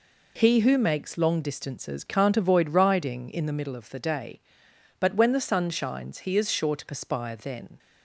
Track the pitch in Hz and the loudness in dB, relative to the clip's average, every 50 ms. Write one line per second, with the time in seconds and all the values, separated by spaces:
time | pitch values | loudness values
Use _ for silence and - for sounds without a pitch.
0 | _ _ _ _ _ _ _ - 226 233 240 233 202 254 277 269 233 170 151 151 | _ _ _ _ _ _ _ 4 4 6 6 6 6 4 4 4 4 2 0 0
1 | 135 - - 170 160 160 170 165 139 143 139 - - 139 127 - - - 139 143 | -4 -8 -2 0 2 2 2 0 -2 -4 -8 -6 -8 -8 -8 -8 -10 -10 -10 -10
2 | - - - 196 196 208 202 226 180 180 185 180 165 151 151 180 190 196 196 185 | -10 -4 0 2 2 4 4 2 4 4 4 4 4 4 4 4 4 4 2 0
3 | 147 135 123 123 123 123 - 165 156 151 147 147 143 139 127 123 110 - - 131 | -2 -4 -6 -6 -10 -6 -4 -4 -2 -2 -2 -4 -4 -6 -8 -10 -12 -10 -12 -6
4 | - 160 156 139 110 - - _ _ _ _ _ _ _ _ _ _ _ _ _ | -4 -4 -4 -4 -6 -10 -14 _ _ _ _ _ _ _ _ _ _ _ _ _
5 | - 185 202 196 226 240 254 277 - - 208 180 175 170 160 - 147 131 127 127 | -2 0 4 4 4 4 4 0 0 0 0 0 0 -2 -4 -4 -6 -6 -6 -8
6 | 127 131 127 - - 190 185 202 214 - - - - 151 151 147 - - 143 - | -10 -12 -14 -10 -6 -2 0 0 0 0 -2 -2 0 -2 -2 -4 -6 -10 -10 -10
7 | - _ 147 123 120 117 117 110 - 139 127 117 107 - - - _ _ _ _ | -4 _ -4 -4 -4 -6 -8 -8 -8 -10 -10 -10 -12 -16 -20 -20 _ _ _ _